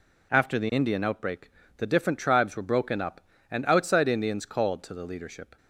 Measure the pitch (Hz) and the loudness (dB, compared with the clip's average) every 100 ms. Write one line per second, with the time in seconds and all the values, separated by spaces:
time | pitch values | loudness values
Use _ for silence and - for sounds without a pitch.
0 | _ _ _ 131 - 123 110 123 127 101 | _ _ _ 2 2 -2 0 0 0 0
1 | 104 107 95 90 - _ _ _ 107 170 | -2 -2 -6 -8 -14 _ _ _ 0 0
2 | 175 143 - 127 110 - 95 120 123 107 | 0 -2 4 4 4 -4 0 0 0 -4
3 | 90 - _ _ _ 117 135 170 175 175 | -4 -8 _ _ _ -4 2 2 4 2
4 | 139 117 107 104 - - 107 87 - 90 | 2 0 0 -4 -6 -2 0 -2 -8 -12
5 | 87 90 82 - 82 - | -10 -10 -12 -14 -18 -20